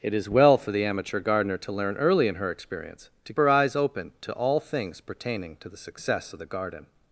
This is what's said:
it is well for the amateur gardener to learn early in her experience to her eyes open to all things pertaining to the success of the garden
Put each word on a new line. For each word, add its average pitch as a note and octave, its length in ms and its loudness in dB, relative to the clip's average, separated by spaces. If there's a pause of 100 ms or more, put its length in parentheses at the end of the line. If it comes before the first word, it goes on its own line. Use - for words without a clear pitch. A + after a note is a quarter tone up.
it G#2+ 140 -2
is G2+ 120 -2
well C3 300 8
for - 140 -6
the G2+ 120 2
amateur G2+ 360 -2
gardener G2 400 0
to - 120 -8
learn G2+ 260 -4
early D#3 300 2
in F#2 80 -2
her F#2+ 140 -4
experience E2 600 -12 (140)
to - 120 -14
her D3 120 4
eyes C#3 260 4
open C#3 460 -2
to - 120 -8
all C#3 280 0
things G#2+ 400 -6
pertaining F#2+ 560 -8
to - 120 -16
the G2 80 -16
success - 560 -6
of E2+ 60 -14
the E2 80 -12
garden E2+ 400 -8 (240)